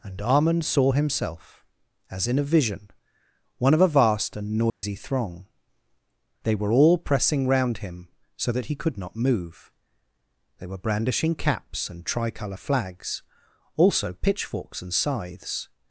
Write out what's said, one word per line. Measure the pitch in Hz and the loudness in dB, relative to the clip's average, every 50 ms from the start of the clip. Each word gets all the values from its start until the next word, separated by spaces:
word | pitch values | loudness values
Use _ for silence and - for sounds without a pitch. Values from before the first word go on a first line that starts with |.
| - | -12
And | 98 95 95 | -10 -8 -6
Armand | 104 113 131 147 156 160 170 170 156 | 0 2 2 4 4 4 2 2 2
saw | - - 143 127 135 | 2 4 4 4 4
himself, | 123 143 151 147 - - 113 85 80 - - - - _ _ _ _ _ _ _ _ _ _ _ | 2 2 2 2 0 0 0 -4 -6 -10 -16 -20 -20 _ _ _ _ _ _ _ _ _ _ _
as | 95 95 95 | -6 -4 -2
in | 120 123 139 | 0 0 0
a | 143 | 0
vision, | 143 160 160 127 110 98 98 104 - - _ _ _ _ _ _ _ _ _ _ _ _ | 4 2 2 2 2 -4 -8 -12 -20 -20 _ _ _ _ _ _ _ _ _ _ _ _
one | _ 123 131 156 | _ 2 4 6
of | 156 | 6
a | 185 | 4
vast | 175 147 147 120 110 107 107 - - - | 4 6 4 4 4 4 2 -2 -2 -2
and | 107 104 104 107 | -6 -6 -2 0
noisy | 110 117 113 _ _ - 104 101 | 0 0 0 _ _ -2 -2 -2
throng | - - - 139 131 117 92 87 85 95 _ _ _ _ _ _ _ _ _ _ _ _ _ _ _ _ _ _ _ _ | -6 -6 -4 -4 -4 -4 -4 -8 -12 -16 _ _ _ _ _ _ _ _ _ _ _ _ _ _ _ _ _ _ _ _
they | 113 110 | -2 -2
were | 98 104 104 | 0 0 2
all | 113 127 151 165 175 | 4 6 6 6 4
pressing | 175 _ - 143 127 - - 151 139 131 | 2 _ -2 0 2 2 0 0 0 0
round | 127 135 131 131 123 117 | 0 0 0 0 -2 -4
him | - - 92 87 87 85 _ _ _ _ _ _ | -6 -8 -10 -10 -12 -16 _ _ _ _ _ _
so | - - 123 | -4 -4 -2
that | 110 127 117 | -2 -2 -4
he | - 147 | -4 -6
could | - - 160 - | -2 -2 -4 -4
not | - 92 90 _ | -4 -8 -8 _
move; | 113 120 135 127 98 87 85 82 - - _ _ _ _ _ _ _ _ _ _ _ _ _ _ _ _ _ _ | -2 0 0 0 0 -2 -8 -12 -18 -20 _ _ _ _ _ _ _ _ _ _ _ _ _ _ _ _ _ _
they | _ - | _ -10
were | 90 95 92 | -10 -10 -4
brandishing | - 110 104 107 113 131 123 - - 160 165 | -2 -2 0 0 0 0 0 0 0 -2 -2
caps | - - 156 120 - _ _ - - - | 0 0 -2 -2 -2 _ _ -4 -2 -2
and | - 85 85 82 | -2 -4 -10 -8
tricolour | - - 120 117 117 - - 104 98 98 | -6 -4 -2 -4 -4 -4 -6 -8 -8 -8
flags, | - - - 139 127 101 92 90 _ - - - - - _ _ _ _ _ _ _ _ _ _ | -10 -2 -2 0 0 0 -4 -10 _ -8 -6 -6 -8 -10 _ _ _ _ _ _ _ _ _ _
also | - 170 202 - - - 90 | 4 4 4 4 2 0 -2
pitchforks | 92 _ - 196 202 - - - - 98 - - - - | -4 _ 0 0 0 0 -6 -6 -6 -8 -8 -8 -10 -10
and | - 92 | -4 0
scythes. | - - - 147 139 113 90 90 87 90 - - - - - _ _ _ _ _ | 0 2 2 0 -2 -4 -6 -8 -12 -12 -8 -6 -6 -6 -8 _ _ _ _ _